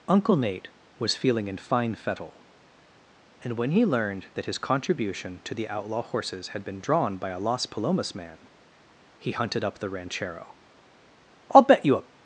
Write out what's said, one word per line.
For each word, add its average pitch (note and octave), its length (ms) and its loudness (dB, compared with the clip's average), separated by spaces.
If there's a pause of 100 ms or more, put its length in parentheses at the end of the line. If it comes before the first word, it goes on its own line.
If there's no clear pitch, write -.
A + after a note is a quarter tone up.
Uncle G3 280 6
Nate G#2+ 340 -2 (280)
was A2+ 180 0
feeling A2+ 320 0
in G2 100 -6
fine A#2+ 360 0
fettle, F#2 460 -6 (1040)
and A#2 140 -4
when A#2+ 120 0
he G#3 160 4
learned G#2+ 480 0
that - 120 -6
his G#2 120 -4
contribution A2 840 -2
to - 100 -8
the A2 160 -6
outlaw G#2+ 320 -4
horses G#2 480 -6
had G2+ 160 -10
been G2 140 -8
drawn A#2+ 380 0
by F#2+ 120 -6
a F#2 100 -6
Las A2+ 280 -2
Palomas B2 480 -2
man, E2 240 -12 (800)
he B2 120 -6
hunted A2+ 320 -2
up G2+ 140 -4
the G2 140 -6
ranchero. F2+ 640 -10 (960)
"I'll C4+ 100 12
bet B3+ 240 6
you C3 120 6
a - 140 -8 (140)